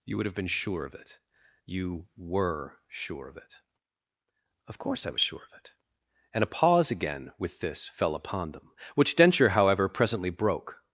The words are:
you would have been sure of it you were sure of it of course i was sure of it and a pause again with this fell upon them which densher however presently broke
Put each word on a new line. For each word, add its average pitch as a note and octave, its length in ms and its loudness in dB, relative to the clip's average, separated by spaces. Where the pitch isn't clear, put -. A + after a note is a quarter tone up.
you F#2+ 120 -6
would G#2 80 -2
have F#2+ 100 -6
been F#2+ 120 -4
sure F2 380 -4
of C#2 80 -16
it - 260 -20
you F2+ 420 -6
were F2 720 -2
sure C#2 400 -10
of C#2 100 -18
it - 200 -20
of - 140 -16
course - 260 -4
i - 60 -4
was - 100 -2
sure - 240 -2
of - 160 -20
it - 140 -20
and A2+ 80 0
a G#2+ 60 2
pause F3 420 4
again D2 480 -6
with - 220 -6
this D#2 300 -4
fell D#2+ 260 -2
upon E2+ 380 -6
them - 200 -20
which - 220 2
densher E3 320 8
however G2 400 4
presently G2+ 400 0
broke F2 520 -2